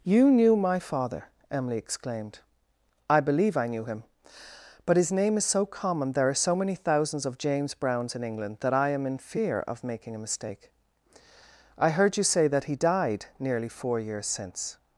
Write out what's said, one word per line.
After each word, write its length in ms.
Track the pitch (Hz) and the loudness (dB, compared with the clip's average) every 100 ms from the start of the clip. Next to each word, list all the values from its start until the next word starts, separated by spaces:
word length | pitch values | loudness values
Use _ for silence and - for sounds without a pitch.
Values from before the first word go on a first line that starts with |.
"You 280 | 180 214 277 | 4 6 6
knew 240 | 254 226 | 6 6
my 240 | 220 185 180 | 4 2 -2
father!" 460 | - 143 123 80 - _ _ | -2 -2 -2 -6 -12 _ _
Emily 260 | 143 127 113 | -6 -4 -6
exclaimed. 640 | - - 131 113 107 - _ _ _ _ _ _ - | -6 -8 -6 -8 -10 -16 _ _ _ _ _ _ 2
"I 120 | 151 | 2
believe 360 | 143 147 214 | 4 2 2
I 120 | 156 120 | 0 -2
knew 180 | 113 | -4
him. 180 | 117 107 - _ - - - - - - - | -6 -10 -12 _ -20 -20 -20 -20 -20 -8 2
But 100 | 175 | 2
his 140 | 175 | 4
name 260 | 190 208 214 | 2 2 2
is 80 | |
so 220 | - 196 202 | 2 0 -2
common 460 | - 190 165 135 | -4 -4 -2 0
there 160 | 135 135 | 2 2
are 180 | 139 - | 2 0
so 80 | |
many 180 | 180 196 | 0 -2
thousands 500 | 180 - 151 151 151 | -2 0 2 2 -2
of 140 | 139 123 | -6 -4
'James 380 | 147 143 143 | -2 0 -2
Browns' 400 | - 135 123 120 | -4 -2 -2 -4
in 80 | 123 | -6
England 340 | 120 110 104 107 | -6 -6 -8 -4
that 120 | 127 | 0
I 160 | 131 143 | 2 2
am 160 | 143 | 0
in 140 | 135 135 | -2 -6
fear 400 | - 226 214 107 - | -6 -4 -2 -2 -4
of 160 | 117 | -8
making 320 | 123 113 - | -8 -8 -10
a 100 | 110 | -10
mistake. 460 | 110 - 107 98 - _ _ _ _ - _ - - - _ - | -8 -8 -8 -12 -18 _ _ _ _ -20 _ -20 -20 -20 _ 0
I 140 | 160 | 0
heard 260 | 160 202 202 | 4 2 2
you 60 | |
say 240 | 190 180 151 | 0 2 2
that 160 | 139 | 2
he 120 | 143 | -2
died 520 | 139 165 190 147 104 - _ | 0 2 2 0 -2 -8 _
nearly 260 | 135 120 113 | -2 -2 -4
four 320 | - 127 117 | -6 -2 -2
years 280 | 107 104 - | -2 -6 -6
since. 500 | - 95 - - - _ | -6 -8 -10 -12 -12 _